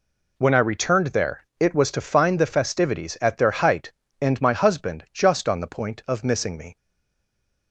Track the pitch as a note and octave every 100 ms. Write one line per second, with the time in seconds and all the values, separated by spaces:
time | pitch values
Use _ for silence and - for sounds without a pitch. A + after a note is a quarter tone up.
0 | _ _ _ _ C3+ C3 A2+ G#2+ - F#3
1 | D#3 A2 D2+ - _ _ E3+ D3+ C3+ -
2 | - D3 E3 F3+ D#3 D3 B2 - E3+ F2+
3 | E2 - A#2 - A#2 - E3 F2 - _
4 | _ _ C3+ C3 C3 A#2 G#3 E3+ F#2+ D#2+
5 | - - F#3 E3+ - F2+ F2 - G#2+ A2
6 | - A#2+ B2+ A#2 G#2 E2 E2 - _ _
7 | _ _ _ _ _ _ _